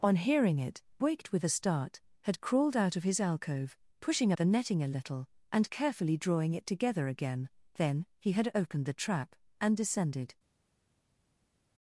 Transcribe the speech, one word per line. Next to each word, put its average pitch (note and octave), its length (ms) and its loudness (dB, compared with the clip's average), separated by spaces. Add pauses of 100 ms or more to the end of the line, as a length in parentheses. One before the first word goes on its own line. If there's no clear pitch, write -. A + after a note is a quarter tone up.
On G3+ 120 6
hearing G3+ 420 2
it, C3 240 -6 (180)
waked D#4 300 -2
with F3 140 0
a E3+ 40 0
start, D#3+ 520 -2 (220)
had - 180 -4
crawled C4+ 360 2
out G3 200 2
of E3+ 80 -4
his F#3+ 160 0
"alcove," D3+ 560 -2 (240)
pushing C4 380 2
the E3+ 80 2
netting G3+ 360 2
a C#3 60 0
little, C3+ 400 -6 (240)
and G#3+ 200 2
carefully F3+ 460 0
drawing E3 380 0
it F3 120 -6
together G3 420 -2
again, C3 420 -4 (240)
then D3+ 320 0 (140)
he G3 120 0
had A3+ 220 0
opened D#3+ 320 0
the C#3 80 -4
trap, D#3 420 -4 (240)
and G#3+ 160 4
descended. D3+ 580 -2 (1600)